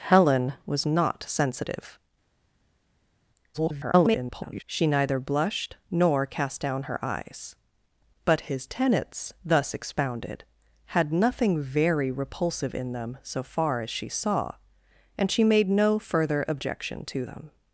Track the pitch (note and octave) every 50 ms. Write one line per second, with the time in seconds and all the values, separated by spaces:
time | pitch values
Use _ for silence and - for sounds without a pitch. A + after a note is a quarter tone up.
0 | - - F3+ F#3+ F3+ D3+ C3+ B2+ B2 C3 C#3+ - _ - C#3+ C#3+ - D3+ D#3 E3+
1 | E3 - - - - - - - D3 C3 - - - - - - - - - _
2 | _ _ _ _ _ _ _ _ _ _ _ _ _ _ _ _ _ _ _ _
3 | _ _ _ _ _ _ _ _ _ _ _ D3+ D#3+ D#3+ D3+ C#3+ C#3+ - - F3+
4 | E3 - - - B2 B2 - - - - - G#2 - - - - E3 D#3 D3 C#3+
5 | C#3 C#3 C3+ C3 C3 - C#3+ C#3+ D#3 G3+ - - - - - _ _ _ F3+ E3+
6 | F3+ F3 C#3+ C3+ C3+ - - - D3 C3 - - - C#3 C3 C3+ C#3 - B2 -
7 | - C3 G#2 - - - - - - - - _ _ _ _ _ _ _ _ _
8 | _ _ _ _ _ - D#3+ D#3 - - C#3 C3 - _ - - C4 C4+ A3+ C#3+
9 | - _ - - - - - _ - D#3+ E3 D3 C3 - - - - - - -
10 | C#3 C3 A#2+ A#2 - - - - - _ _ _ _ _ _ _ _ - - F3
11 | E3 D3+ D#3 E3+ G#3 B3+ B3 - A#3+ G#3 F3 D#3 C#3+ C3 C3+ D3+ D#3 E3+ E3 D3+
12 | C#3 C3 B2+ C#3 C#3 - - - F3 F3 - - D3 B2+ - - B2+ B2+ B2 A#2+
13 | A#2 A#2 B2+ C3 _ - - C#3 B2+ - - - D#3+ D#3 C3 A#2+ A2+ A#2 - -
14 | A#2+ A#2 - - - G#3+ G3+ D3 G2+ - - - _ _ _ _ _ _ _ _
15 | _ _ _ - G3 F#3+ - - A3 A3 A3 G#3+ G#3+ F#3 G3 G3+ G#3 G#3+ G#3+ G#3+
16 | - - - E3 D#3+ D3 D3+ D3 - - D#3 C#3 - - - _ - - - -
17 | - - - C3+ B2+ A2 - - D#3 D3+ _ _ _ _